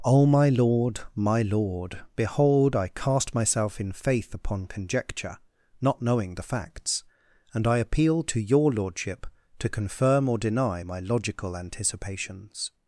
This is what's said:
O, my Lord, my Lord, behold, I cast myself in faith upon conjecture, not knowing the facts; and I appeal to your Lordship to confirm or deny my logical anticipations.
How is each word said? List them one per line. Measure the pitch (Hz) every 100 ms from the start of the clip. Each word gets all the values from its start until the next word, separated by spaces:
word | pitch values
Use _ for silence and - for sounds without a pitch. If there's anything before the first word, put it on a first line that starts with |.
O, | 123 135
my | 143 143 143
Lord, | 127 120 120 120 113 -
my | - 104 113
Lord, | 104 107 104 90 90 - -
behold, | - 113 - 143 139 135
I | 123 92
cast | - 139 135 -
myself | 120 110 113 107 -
in | 98
faith | 92 135 123 -
upon | 107 - 101
conjecture, | 92 - 90 127 - - 95 - _ _ _ -
not | 131 -
knowing | 117 123 95
the | 87 -
facts; | 123 - - - - - _ _ _ _
and | 113 113
I | 120
appeal | 113 - 160 160
to | 151 117
your | 104 139 151
Lordship | 107 95 - - 90 - _ _ -
to | 113
confirm | - 101 - 131 139 135
or | 113
deny | 107 113 127 87
my | 87 90
logical | 92 120 107 - 95 87
anticipations. | 87 - 101 - 101 98 - 95 104 - - _